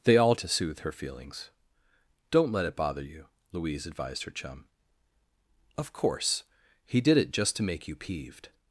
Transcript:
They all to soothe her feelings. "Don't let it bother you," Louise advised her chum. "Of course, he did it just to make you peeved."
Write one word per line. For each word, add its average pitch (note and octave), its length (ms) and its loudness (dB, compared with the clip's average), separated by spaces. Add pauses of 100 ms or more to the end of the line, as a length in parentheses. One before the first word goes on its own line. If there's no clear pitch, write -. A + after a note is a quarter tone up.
They A#2 140 8
all A#2 200 8
to - 100 -10
soothe E2 320 -4
her D#2+ 120 -4
feelings. C2+ 600 -12 (800)
"Don't D#3+ 220 4
let F#2+ 120 2
it E2 100 -4
bother C#2+ 280 -2
you," D2+ 240 -14 (260)
Louise D#2 340 -4
advised C#2 360 -8
her - 80 -10
chum. C#2 380 -14 (1080)
"Of D3+ 160 -8
course, - 520 -2 (400)
he B2 160 2
did D3+ 160 6
it A2 140 2
just - 260 -2
to A#2 60 -2
make F2 240 -4
you D#2 80 -8
peeved." - 540 -12 (220)